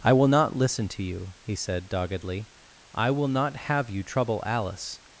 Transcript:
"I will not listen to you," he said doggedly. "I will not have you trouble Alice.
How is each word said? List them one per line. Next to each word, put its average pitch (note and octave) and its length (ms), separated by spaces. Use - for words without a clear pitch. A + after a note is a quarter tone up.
"I B2 100
will C3+ 160
not D3 260
listen B2+ 340
to - 140
you," F#2 300
he G#2+ 120
said F#2 340
doggedly. F#2 580
"I A#2 160
will C#3+ 160
not C3+ 300
have C#3+ 320
you G2 140
trouble A#2 420
Alice. G2+ 560